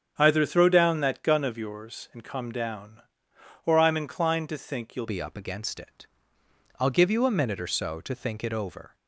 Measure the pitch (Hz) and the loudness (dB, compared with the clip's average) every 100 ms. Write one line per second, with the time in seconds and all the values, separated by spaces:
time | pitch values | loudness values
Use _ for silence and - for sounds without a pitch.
0 | _ - 151 156 147 175 180 175 170 160 | _ 4 4 6 2 4 6 6 4 2
1 | 139 127 - 151 139 113 107 104 113 - | 0 0 2 2 0 -4 -8 -8 -12 -16
2 | - 120 - 131 120 120 117 104 104 110 | -16 -16 -10 -8 -6 -6 -6 -6 -14 -20
3 | _ _ _ _ - - - 160 160 160 | _ _ _ _ -20 -8 2 4 4 2
4 | 147 - 165 165 156 151 - 127 110 - | -6 -2 0 0 -4 -8 -6 -8 -6 -8
5 | 113 95 78 - 95 98 107 - - _ | -4 -4 -6 -8 -10 -8 -8 -10 -16 _
6 | - _ _ _ _ _ _ _ 135 127 | -20 _ _ _ _ _ _ _ 0 2
7 | 180 220 254 196 123 95 87 - 87 82 | 2 2 0 0 -2 -2 -4 -4 -4 -6
8 | - 123 120 107 117 113 98 - - _ | -8 -6 -6 -6 -6 -4 -6 -10 -18 _